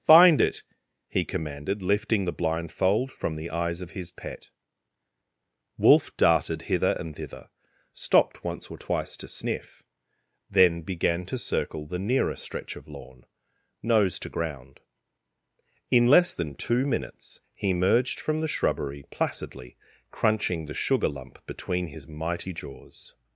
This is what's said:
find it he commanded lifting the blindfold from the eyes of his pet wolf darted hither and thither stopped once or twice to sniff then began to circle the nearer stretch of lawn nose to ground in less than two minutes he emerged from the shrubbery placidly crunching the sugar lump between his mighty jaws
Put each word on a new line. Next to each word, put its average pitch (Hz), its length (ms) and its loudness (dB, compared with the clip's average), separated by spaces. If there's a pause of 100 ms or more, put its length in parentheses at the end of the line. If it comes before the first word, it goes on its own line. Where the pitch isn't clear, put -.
find 165 380 8
it - 220 0 (440)
he 90 180 0
commanded 80 560 -4
lifting 101 440 0
the 90 60 0
blindfold 85 800 0
from 82 240 -4
the 78 140 -6
eyes 85 320 -2
of 87 100 -8
his 90 200 -8
pet - 380 -10 (1300)
wolf 123 400 4
darted 82 460 4
hither 92 360 2
and 80 160 -6
thither 71 340 -8 (440)
stopped - 500 2
once 87 260 -6
or 82 80 -8
twice 80 400 -2
to 80 100 -10
sniff - 560 -6 (680)
then 90 320 4
began 87 440 -2
to 131 120 -6
circle 78 480 -2
the 87 140 -4
nearer 98 360 0
stretch - 400 -10
of 73 120 -14
lawn 65 380 -12 (560)
nose 110 380 2
to - 100 -8
ground 71 500 -4 (1120)
in 120 180 4
less 165 260 4
than 73 220 -4
two 123 300 -2
minutes 78 540 -4 (160)
he 101 140 -2
emerged 95 500 2
from 156 220 -2
the 160 60 -2
shrubbery 73 640 -2
placidly 71 680 -6 (320)
crunching 101 560 0
the 71 80 -8
sugar 104 360 0
lump 67 360 -10
between 90 420 -4
his 76 200 -10
mighty 82 460 -4
jaws 69 600 -12 (220)